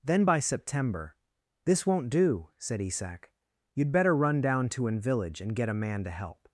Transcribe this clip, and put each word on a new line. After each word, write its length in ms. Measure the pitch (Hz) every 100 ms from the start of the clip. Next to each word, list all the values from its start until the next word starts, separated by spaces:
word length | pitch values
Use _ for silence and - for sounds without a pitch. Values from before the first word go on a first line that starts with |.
Then 220 | 135 185
by 160 | 190 160
September: 760 | - 123 - 143 131 90 78 _ _ _ _ _ -
"This 200 | 180 190
won't 240 | 185 120
do," 400 | 151 185 98 80 _
said 240 | - 110
Isak. 520 | 95 - 92 87 - _ _ _ _
"You'd 180 | - 143
better 240 | 175 185 151
run 240 | 147 147
down 280 | 135 131 127
to 160 | - 117
an 140 | 110
village 400 | 113 123 87 78
and 140 | 98
get 140 | 110 113
a 60 |
man 300 | 107 107 101
to 60 | 92
help." 380 | 85 87 - _